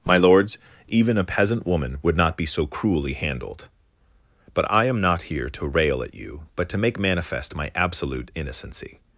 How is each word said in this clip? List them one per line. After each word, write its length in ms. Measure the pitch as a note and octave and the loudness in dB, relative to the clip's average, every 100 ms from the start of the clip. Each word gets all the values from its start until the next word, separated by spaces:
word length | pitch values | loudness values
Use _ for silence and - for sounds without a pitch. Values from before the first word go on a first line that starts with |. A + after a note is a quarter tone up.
My 140 | - F2+ | 4 6
lords, 400 | F#2 F#2+ G#2 - - - - | 8 6 4 -6 -12 -20 0
even 300 | A#2 A2+ G#2+ | 2 4 2
a 60 | |
peasant 420 | F#2 - G2+ A#2 | 0 0 0 0
woman 340 | E2+ E2+ C2 C2+ | 0 0 0 0
would 160 | E2+ D#2 | 0 2
not 200 | E2 - | 0 0
be 80 | |
so 200 | D#2 - | -2 -2
cruelly 480 | D2+ - G#2+ E2 C#2 | -2 -2 0 0 -2
handled! 560 | C2+ D2+ B1+ G1+ - - _ _ _ _ _ _ _ - | -4 -6 -6 -8 -12 -18 _ _ _ _ _ _ _ -4
But 160 | - - | -2 2
I 160 | G#2+ | 2
am 140 | B2+ A#2 | 2 2
not 240 | F#2 E2+ | 2 0
here 260 | - D2 B1 | -2 -6 -6
to 180 | - D2 | -6 -2
rail 360 | D#2+ D#2 C2 | 2 2 0
at 100 | A#1+ | -6
you, 340 | - G1+ D2 D2+ | -10 -14 -14 -12
but 140 | - F2 | -6 -4
to 60 | G2+ | 0
make 220 | A2+ A2+ | 0 0
manifest 560 | G2 F2 E2 B1 - | -2 -2 -4 -6 -6
my 160 | D2+ D2 | -6 -6
absolute 560 | - F2+ - C#2+ C2 - | -2 -2 -2 -4 -6 -8
innocency. 680 | - C#2 - - - - - _ | -8 -6 -6 -6 -10 -10 -18 _